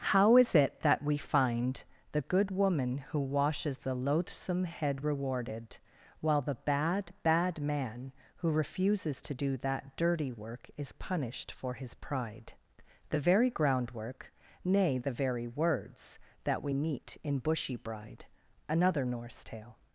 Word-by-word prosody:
How 205 +4 +7
is 250 -6 +8
it 145 -3 +5
that - - +4
we 145 0 +1
find 130 -3 +1 0.3
the 150 - +1
good 190 +7 +2
woman 145 -9 +1
who 150 - -1
washes 140 +1 0
the 130 - -3
loathsome 165 +7 0
head 145 -5 -3
rewarded, 130 -6 -3 0.4
while 150 -2 +3
the 140 0 -2
bad 165 - 0
bad 165 0 +3
man 135 -3 -3 0.2
who 170 -2 0
refuses 160 0 +1
to 145 - -3
do 135 0 -1
that 135 +1 -4
dirty 165 -5 +1
work 115 +1 -11
is 145 -2 -3
punished 140 -10 -4
for 125 -1 -5
his 125 -2 -6
pride; 120 -4 -6 0.6
the 150 - +1
very 200 - +5
groundwork, 125 - -1 0.3
nay 185 -7 +3
the 130 +2 -2
very 120 -2 -2
words, 160 +6 -1 0.3
that - - 0
we 140 -1 -1
meet 145 0 -2
in 140 -3 0
Bushy 155 -2 0
bride, 110 -2 -10 0.4
another 165 -3 +3
Norse 120 -1 -4
Tale? 110 +1 -11
140 Hz, 145 wpm, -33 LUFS, 125-160 Hz, 0.6 s, is